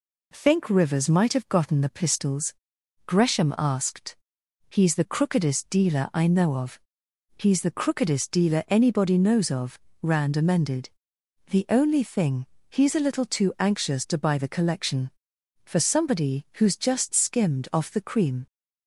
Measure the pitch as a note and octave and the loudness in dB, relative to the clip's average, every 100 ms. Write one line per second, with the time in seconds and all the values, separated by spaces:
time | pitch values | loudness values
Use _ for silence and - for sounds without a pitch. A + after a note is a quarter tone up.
0 | _ _ _ - C#4+ E4 - F#3+ D#3 C#3 | _ _ _ 0 2 2 2 2 2 0
1 | C#3 E3 A#3 C4+ - F#3 D3+ C#3+ C#3 - | 2 2 2 -2 0 -2 0 0 -2 -2
2 | D#3+ - C#3+ C#3 - - _ _ _ _ | -4 -2 -4 -4 -6 -10 _ _ _ _
3 | - F3+ B3 - D#3 - D3+ C3+ - - | -2 2 2 2 0 0 -2 -2 -6 -8
4 | - - _ _ _ _ _ - F#3 - | -20 -20 _ _ _ _ _ 2 2 2
5 | E3 - C#4+ B3 D#3 C#3 - F#3+ F#3+ C#3+ | -2 -2 -2 0 0 -2 -2 0 2 0
6 | C3+ E3 E3+ F3+ E3+ C3 B2+ - _ _ | -2 0 2 2 2 -2 -6 -12 _ _
7 | _ _ _ - G#3 F#3 F3 - - - | _ _ _ -2 0 2 -2 -4 -4 -2
8 | G3 C#3 - F3+ E3+ D#3 - G#3 B3+ G#3+ | -2 -2 -2 0 0 0 0 2 2 2
9 | F#3 F3+ F#3+ A#3 F3 C3 B2 - - _ | 2 2 4 2 0 -4 -6 -10 -20 _
10 | D#3+ D#3 C#3+ D3 D#3+ F3+ C#3+ C3 C3 _ | -2 0 0 0 0 0 0 -4 -8 _
11 | _ _ _ _ _ G3 - A#3 D4+ D4+ | _ _ _ _ _ -2 2 0 2 0
12 | A3+ - D3+ C3 C3 - _ - C#4 D#4+ | -2 -2 -2 -2 -8 -18 _ 0 2 2
13 | C#4+ C4 A#3+ - F#3+ - G3 G#3 - C3+ | -2 -2 -4 0 -2 0 -2 -2 -2 -4
14 | - D#3+ D#3 D3 C3+ - E3+ D#3+ - C3+ | -2 -2 0 -2 -2 -2 -2 -2 -4 -4
15 | C3 _ _ _ _ _ - E3+ - D4+ | -6 _ _ _ _ _ -4 -2 0 0
16 | D#4+ F#3 C#3 C3+ - - G#3+ - B3+ B3+ | 0 -2 -2 -4 -8 0 0 2 -2 -2
17 | - - - A#3+ G3 C3+ B2+ D#3+ - - | -2 -2 -2 0 0 -2 -2 -4 -2 -6
18 | - A#3 D#3 B2+ C3 _ _ _ | -4 -2 0 -2 -10 _ _ _